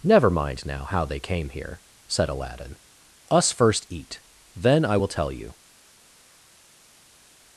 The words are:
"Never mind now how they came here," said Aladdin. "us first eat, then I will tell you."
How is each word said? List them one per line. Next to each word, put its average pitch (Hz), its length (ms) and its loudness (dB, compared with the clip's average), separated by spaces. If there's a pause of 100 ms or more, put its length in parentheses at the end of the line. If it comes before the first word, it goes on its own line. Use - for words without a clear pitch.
"Never 175 260 6
mind 71 360 -2
now 69 200 -8
how 85 200 -2
they 69 140 -8
came 82 300 -6
here," - 340 -12 (240)
said - 200 -2
Aladdin. 67 500 -10 (520)
"us 170 220 4
first 113 360 2
eat, - 320 -14 (360)
then 127 280 4
I 104 140 2
will 98 140 2
tell 69 240 -4
you." 58 220 -12 (2000)